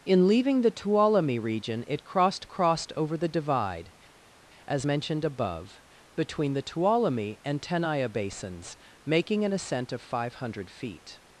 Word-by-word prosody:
In 185 Hz, -1 st, +6 dB
leaving 255 Hz, +5 st, +5 dB
the 230 Hz, -2 st, +5 dB
Tuolumne 205 Hz, -, +3 dB
region 110 Hz, +1 st, -4 dB
it 145 Hz, +2 st, -4 dB
crossed 185 Hz, 0 st, +2 dB
crossed 165 Hz, -3 st, +1 dB
over 155 Hz, +2 st, -2 dB
the 170 Hz, +1 st, -1 dB
divide, 130 Hz, -, -2 dB, 0.7 s
as 145 Hz, 0 st, -2 dB
mentioned 150 Hz, +2 st, -1 dB
above, 125 Hz, -, -5 dB, 0.3 s
between 155 Hz, -3 st, -2 dB
the 140 Hz, 0 st, -2 dB
Tuolumne 165 Hz, -, +1 dB
and 145 Hz, 0 st, -3 dB
Tenaya 155 Hz, -7 st, -1 dB
basins, 95 Hz, -4 st, -7 dB, 0.3 s
making 175 Hz, +8 st, +2 dB
an 200 Hz, -, 0 dB
ascent 130 Hz, -9 st, -3 dB
of 125 Hz, -2 st, -6 dB
five 120 Hz, -1 st, -5 dB
hundred 105 Hz, -7 st, -9 dB
feet. -, -, -12 dB
150 Hz, 140 wpm, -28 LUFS, 120-180 Hz, 0.7 s, In